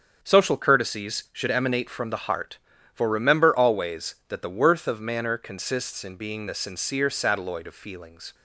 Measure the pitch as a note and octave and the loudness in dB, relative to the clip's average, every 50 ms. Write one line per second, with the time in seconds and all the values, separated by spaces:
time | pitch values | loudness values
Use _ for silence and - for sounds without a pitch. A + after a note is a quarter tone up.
0 | _ _ _ _ _ - - G3 F#3+ - D3 - - - C#3 B2+ A#2 - - G#2+ | _ _ _ _ _ 6 6 6 6 6 -2 0 6 6 6 6 4 -2 -4 -6
1 | G2+ G#2 A2 - - _ _ - - B2+ A2+ B2+ C3 C3 B2+ B2 - - - - | -8 -6 -8 -10 -10 _ _ -6 -4 0 0 0 0 0 0 -2 -4 -6 -8 -8
2 | A#2+ A2+ A2 G#2+ - - F2+ E2+ - _ - _ _ _ _ _ _ _ _ - | -6 -6 -6 -6 -4 -4 -4 -4 -4 _ -12 _ _ _ _ _ _ _ _ -2
3 | A#2+ A2 G#2+ G#2+ A2+ C#3 D3+ D#3 D#3 D#3+ - B2+ B2 A#2+ A2 G2 F2 F2 E2+ D#2+ | 0 0 0 2 4 4 4 6 6 4 6 6 6 4 4 2 -2 -4 -4 -6
4 | - - - _ _ _ G#2 F#2+ - G#2 F#2 G#2 C3 D#3+ F3 E3 - C3+ A#2 G#2+ | -8 -12 -12 _ _ _ -10 -6 -6 -8 -2 4 4 4 4 4 -2 -6 -6 -4
5 | G#2+ A2+ A#2 A#2 A#2 A#2 A#2 A2+ - - G2+ F#2 - - C3 B2+ - - - - | -6 -6 -4 -4 -2 -4 -4 -4 -6 -12 -12 -10 -6 -4 -4 -4 -4 -6 -10 -12
6 | - F#2+ F#2 F2+ G#2+ G#2+ G#2+ G#2+ G#2+ G2 E2+ - - G2+ F#2 - - - C#3 C3+ | -12 -12 -10 -10 -10 -8 -8 -8 -8 -8 -6 -6 -8 -8 -6 -8 -6 -4 -2 -2
7 | C#3 C#3 - - - A2 G#2 G2 F2+ F#2 F2 E2+ E2 E2 - - - A2 F#2 F2 | -2 -2 -2 -2 0 0 0 0 -2 -6 -6 -6 -8 -12 -16 -14 -14 -12 -12 -12
8 | E2+ E2 E2 D#2+ - - _ _ | -14 -18 -18 -18 -20 -20 _ _